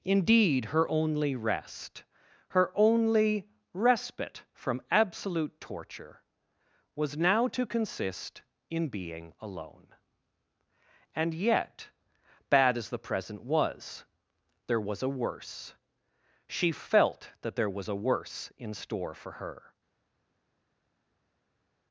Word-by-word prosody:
Indeed, 195 - +5
her 160 +1 +2
only 150 -3 +1
rest, 110 -3 -4 0.5
her 185 -1 +3
only 215 -1 +4 0.2
respite 235 +5 +1
from - - -3
absolute 185 -6 +1
torture - - -12 0.7
was 150 -1 -2
now 195 +9 +4
to 250 0 -1
consist 210 - -4 0.3
in 165 -1 -1
being 85 -6 -8
alone; 90 -8 -11 1.3
and 160 +1 0
yet 220 +7 0 0.6
bad 130 -3 +6
as 115 -4 -5
the - - -4
present - - -5
was, - - -1 0.6
there 115 -2 +1
was 105 +3 -5
a 130 - +1
worse, 130 -3 -6 0.7
she 175 -2 +1
felt 155 - +2
that - - -5
there 110 -3 +1
was 100 +1 -6
a 105 - -2
worse 125 +6 -2
in 110 -5 -8
store 105 - -6
for - - -13
her. - - -11
155 Hz, 105 wpm, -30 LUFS, -, 1.3 s, bad